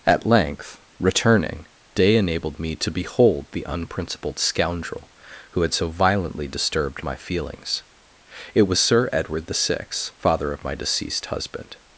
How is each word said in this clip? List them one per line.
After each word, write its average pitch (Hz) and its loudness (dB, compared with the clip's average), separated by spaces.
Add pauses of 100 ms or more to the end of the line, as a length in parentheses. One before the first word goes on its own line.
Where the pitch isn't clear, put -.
At 90 2
length, 87 0 (200)
returning 92 2 (260)
Day 101 6
enabled 82 0
me 80 -4
to - -4
behold 87 2
the - -6
unprincipled - -6
Scoundrel - -2 (420)
who 90 0
had 82 2
so 87 0
violently 87 2
disturbed - -2
my 69 -4
feelings. - -6 (680)
It 110 6
was 92 2
Sir 123 4
Edward 80 -2
the - -6
sixth - -4
father 78 0
of 71 -10
my 69 -4
Deceased - -6
Husband. - -8 (220)